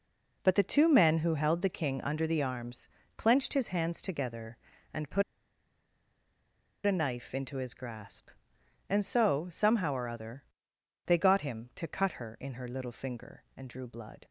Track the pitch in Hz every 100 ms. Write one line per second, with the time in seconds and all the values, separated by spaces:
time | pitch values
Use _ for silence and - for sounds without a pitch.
0 | _ _ _ _ - 185 190 - 330 262
1 | 160 160 165 151 151 170 185 - 151 135
2 | - 151 160 160 135 123 120 - - _
3 | _ - 226 269 - 277 240 180 165 170
4 | - 151 127 117 113 117 - - _ -
5 | 151 196 - _ _ _ _ _ _ _
6 | _ _ _ _ _ _ _ _ 202 185
7 | 143 123 - 135 135 135 127 - 123 110
8 | 101 - - - _ _ _ _ _ 202
9 | 196 247 214 143 175 - 214 226 170 135
10 | 120 117 110 131 _ _ _ _ _ _
11 | - 170 190 196 151 113 123 - 165 -
12 | 190 - 113 110 139 123 123 127 127 -
13 | 131 120 - - _ - 131 135 123 117
14 | 110 107 -